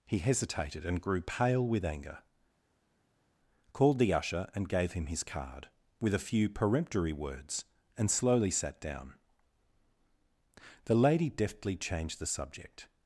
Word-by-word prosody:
He - - -1
hesitated - - -1
and 85 0 -2
grew 95 0 -1
pale 125 +7 +2
with 110 -5 0
anger, 75 -1 -7 1.5
called 140 0 +5
the 125 - +4
usher 85 +3 -1
and 100 -3 -4
gave 90 -1 +1
him 80 -4 -5
his 80 - -3
card, 65 -1 -10 0.3
with 110 -2 +1
a 100 - -1
few 105 -3 +2
peremptory 105 - 0
words, 70 -1 -6 0.3
and 105 -2 +1
slowly 120 -4 +4
sat - - -1
down. 65 +1 -10 1.7
The 115 - +4
lady 150 +6 +5
deftly 105 -3 -3
changed 80 -3 -5
the - - -7
subject. - - -6
100 Hz, 140 wpm, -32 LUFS, 80-115 Hz, 1.7 s, called